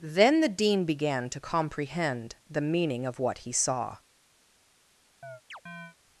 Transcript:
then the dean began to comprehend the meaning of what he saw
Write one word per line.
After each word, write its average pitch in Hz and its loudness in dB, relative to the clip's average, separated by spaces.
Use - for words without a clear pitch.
then 208 6
the 311 4
dean 202 2
began 143 0
to 139 -8
comprehend 147 -2
the 151 -2
meaning 151 0
of 127 -6
what 120 0
he 120 -10
saw 120 -2